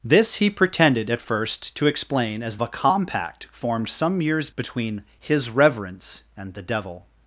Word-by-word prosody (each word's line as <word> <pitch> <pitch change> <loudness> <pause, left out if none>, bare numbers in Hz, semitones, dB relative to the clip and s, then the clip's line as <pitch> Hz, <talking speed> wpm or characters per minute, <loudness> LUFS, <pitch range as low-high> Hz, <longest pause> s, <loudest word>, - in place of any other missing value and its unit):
This 225 +1 +5
he 205 -1 +3
pretended 160 - +3
at 120 0 -1
first 110 -1 -3
to 150 - -1
explain 120 -6 0
as 115 -2 -7
a 120 - -1
compact 180 - -1
formed 115 -2 -4
some 170 - -1
years 155 -1 -1
between 115 -5 -5 0.2
his 140 -6 -1
reverence 110 -9 +1
and 95 -1 -13
the 100 - -13
devil. 95 -4 -6
120 Hz, 155 wpm, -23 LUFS, 105-155 Hz, 0.2 s, This